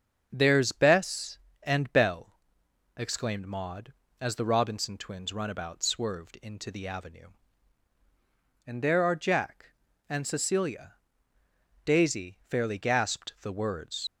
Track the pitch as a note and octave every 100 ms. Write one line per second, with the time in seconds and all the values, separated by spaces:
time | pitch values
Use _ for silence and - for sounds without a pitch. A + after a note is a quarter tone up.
0 | _ _ _ B2+ C#3 C#3 B2 - D3 F3+
1 | - - - - _ _ - C#3+ C#3+ C3+
2 | G#2+ E2+ - _ _ _ _ _ _ -
3 | A#2 - A#2+ G2+ F#2+ G2 F#2 F#2 A2 _
4 | _ _ B2 A2+ A2+ A2+ A#2 G#2 - G2
5 | - F#2+ F#2 G2+ G#2+ F2+ E2+ - - -
6 | A2+ F2 E2 - A2 G#2 - G2 F#2+ F#2+
7 | F2 E2 E2+ _ _ _ _ _ _ _
8 | _ _ _ _ _ _ - A#2+ C#3+ F3
9 | F3 E3+ - E3+ G2+ _ - _ _ _
10 | _ D3 C#3+ D3 - F#3+ F3+ G#2 - _
11 | _ _ _ _ _ _ _ _ - D#3+
12 | D#3+ G#2 F2+ - _ B2+ A#2 G2+ A#2+ B2
13 | A2 - - _ G#2+ F#2+ G#2+ F2 D2+ -
14 | - _